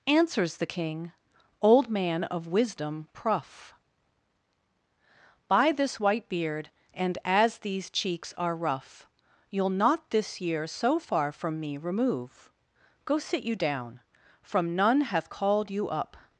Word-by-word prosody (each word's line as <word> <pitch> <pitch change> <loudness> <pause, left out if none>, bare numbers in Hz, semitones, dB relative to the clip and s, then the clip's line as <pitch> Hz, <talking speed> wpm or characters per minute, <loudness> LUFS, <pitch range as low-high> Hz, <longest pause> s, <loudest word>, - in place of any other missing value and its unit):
Answers 285 - +3
the 170 - -1
King: 165 0 -5 0.5
"Old 235 +4 +8
man 180 -5 -1
of 170 -2 -5
wisdom 155 -7 -1
pruff; 220 -2 -3 1.8
By 320 - +6
this 275 -6 -1
white 210 +2 +1
beard, 155 -4 -3 0.2
and 180 0 -2
as 215 +5 +4
these 190 -4 -5
cheeks 175 -5 -2
are 175 -1 -1
rough, 155 -5 -5 0.4
You'll 195 -1 0
not 245 - +2
this 215 -2 0
year 165 -4 -2
so 245 - +1
far 150 - -1
from 160 +1 -5
me 145 -2 -6
remove; 175 - -3 0.5
Go 290 - +2
sit 310 -2 -3
you 230 0 -2
down, 130 - -3 0.4
from 175 -4 -1
none 220 +9 +5
hath 190 - -2
called 205 +1 0
you 205 +1 -2
up." - - -5
185 Hz, 135 wpm, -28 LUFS, 165-225 Hz, 1.8 s, Old